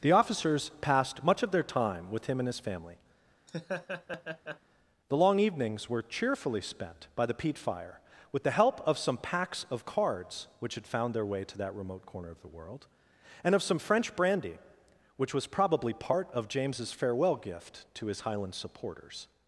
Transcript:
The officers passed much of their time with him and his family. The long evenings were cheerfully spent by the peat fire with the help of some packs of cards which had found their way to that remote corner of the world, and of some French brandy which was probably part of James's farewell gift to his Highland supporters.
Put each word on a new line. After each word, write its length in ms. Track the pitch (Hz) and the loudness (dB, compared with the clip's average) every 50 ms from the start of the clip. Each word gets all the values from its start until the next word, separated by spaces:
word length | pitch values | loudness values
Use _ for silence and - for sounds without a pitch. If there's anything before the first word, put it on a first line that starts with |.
The 100 | - 147 | 6 8
officers 600 | 175 208 233 - 214 - - 160 151 143 - - - - | 8 8 8 6 0 0 2 2 2 2 0 -6 -8 -4
passed 420 | - 147 139 135 131 - - - 139 | 2 4 4 4 4 2 -4 0 4
much 200 | 170 196 - 247 | 4 4 4 2
of 80 | 208 | 2
their 120 | 180 175 151 | 2 0 0
time 460 | - - 131 117 107 95 85 85 92 | 2 2 2 2 2 0 -4 -6 -4
with 160 | 107 113 - | -4 -4 -2
him 140 | - 131 131 | -2 0 0
and 80 | 127 | 0
his 120 | 123 120 - | -2 -4 -4
family. 380 | - 107 95 87 82 85 87 - _ _ _ _ _ _ _ _ _ - - 165 - - 190 170 - - 190 170 - - 175 170 - 170 160 - _ 156 151 - _ _ _ _ _ _ _ _ _ | -6 -6 -6 -6 -8 -12 -16 -20 _ _ _ _ _ _ _ _ _ -12 -12 -12 -8 -6 -8 -8 -6 -10 -10 -10 -8 -12 -12 -10 -8 -12 -12 -12 _ -14 -14 -14 _ _ _ _ _ _ _ _ _
The 100 | _ 139 | _ 2
long 220 | 147 180 196 196 196 | 4 6 6 6 6
evenings 500 | 208 214 175 143 123 107 107 104 - - | 4 2 2 0 -2 -2 -2 -4 -4 -4
were 140 | 120 117 110 | -4 -4 -4
cheerfully 580 | - - - 226 254 269 - - 143 117 101 | -4 -4 -2 0 0 0 0 -2 -2 -2 -2
spent 460 | - - - - 104 85 85 - - - _ | -4 -6 -10 -10 -10 -12 -12 -18 -20 -10 _
by 100 | - 120 | 0 0
the 80 | 117 120 | 0 0
peat 240 | - - 156 143 | -2 -2 -2 -2
fire 440 | - - 120 95 87 87 90 - - _ - - - - _ - | -2 -4 -4 -4 -4 -8 -12 -16 -18 _ -20 -20 -20 -14 _ -6
with 100 | 139 - | 0 0
the 80 | 139 | 0
help 300 | 120 160 214 262 269 - | 6 6 6 6 4 2
of 180 | - 160 151 - | 0 0 2 2
some 180 | - 156 127 | 2 -2 -2
packs 480 | 117 - - - 175 180 - - - - - | -2 -4 -2 -2 -2 -2 -2 -4 -10 -6 -6
of 140 | 135 117 - | -6 -6 -6
cards 640 | - - 214 208 170 110 90 87 - - - - - _ _ | -2 0 2 2 2 0 -2 -6 -10 -12 -12 -14 -14 _ _
which 160 | 123 117 - | -6 -6 -6
had 100 | 113 107 | -8 -6
found 280 | - - 117 117 120 110 | -2 0 0 0 0 0
their 120 | 113 107 | 0 0
way 200 | 101 101 95 95 | 0 -2 -2 -4
to 120 | - - | -6 -6
that 160 | 98 98 95 98 | -6 -6 -6 -6
remote 320 | 104 95 92 92 92 - | -8 -8 -8 -8 -10 -12
corner 240 | - - 95 87 85 | -12 -12 -10 -10 -10
of 120 | 85 - | -14 -14
the 80 | - 90 | -16 -16
world, 360 | 82 82 80 87 117 143 - _ _ _ _ _ _ _ _ - - - - | -16 -14 -14 -14 -14 -14 -16 _ _ _ _ _ _ _ _ -20 -20 -2 2
and 120 | 175 196 | 4 4
of 80 | 196 - | 4 4
some 160 | - 190 151 | 2 -2 -2
French 360 | - - 208 226 233 - - | 2 2 2 2 2 -2 0
brandy 440 | - 180 185 202 185 - 87 82 - - - - _ _ _ _ _ _ _ _ | 2 4 4 4 2 0 -6 -10 -12 -18 -20 -20 _ _ _ _ _ _ _ _
which 180 | - 131 127 - | -4 -2 0 0
was 140 | 139 - | -2 -2
probably 460 | - - - 196 185 165 135 127 117 110 | -2 2 2 4 4 4 2 2 -2 -2
part 360 | - - - - 180 185 - | -4 0 2 2 2 2 -2
of 160 | - 123 110 | -4 -4 -4
James's 440 | 104 - 135 131 139 127 - 117 - | 0 -2 0 0 0 -2 -4 -6 -8
farewell 440 | - - 143 123 120 123 165 185 156 | -4 0 0 2 4 4 4 4 2
gift 500 | 117 - 107 87 85 - - - - - _ _ | 0 -4 -8 -8 -8 -12 -16 -20 -20 -20 _ _
to 140 | - 117 | -6 -4
his 140 | 107 98 - | -4 -4 -2
Highland 320 | - 113 107 104 101 92 90 | -2 -4 -2 -2 -4 -4 -6
supporters. 760 | - - 90 _ - - 104 82 - - - - - - _ _ _ _ | -8 -10 -10 _ -8 -8 -8 -8 -10 -16 -16 -16 -16 -16 _ _ _ _